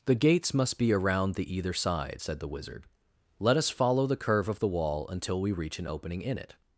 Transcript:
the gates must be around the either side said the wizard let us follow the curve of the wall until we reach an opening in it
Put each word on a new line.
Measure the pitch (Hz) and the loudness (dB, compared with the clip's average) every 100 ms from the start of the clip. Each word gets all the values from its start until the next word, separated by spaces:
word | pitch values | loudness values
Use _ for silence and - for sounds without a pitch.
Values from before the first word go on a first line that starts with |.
the | - | 2
gates | 120 151 170 - | 4 6 4 2
must | 135 127 - | 0 0 2
be | 117 | 2
around | 101 95 95 95 | 4 2 2 0
the | 95 85 | -2 -4
either | 90 92 | -2 -2
side | 87 92 82 69 62 | -2 -2 -2 -4 -6
said | - 73 | -6 -6
the | 71 | -6
wizard | 71 69 - - _ _ _ _ _ | -8 -10 -14 -16 _ _ _ _ _
let | 107 143 | 2 2
us | 151 | 0
follow | - 123 127 135 | 0 2 2 2
the | 135 | 0
curve | - 107 98 | 2 2 2
of | 104 | 0
the | 107 | 0
wall | 87 78 76 - | 0 0 -2 -4
until | 90 - 92 | -6 -2 0
we | 98 | 0
reach | 90 78 - | -2 -4 -6
an | 82 | -6
opening | 78 80 87 | -6 -6 -6
in | 104 127 | -4 -6
it | - - _ | -8 -18 _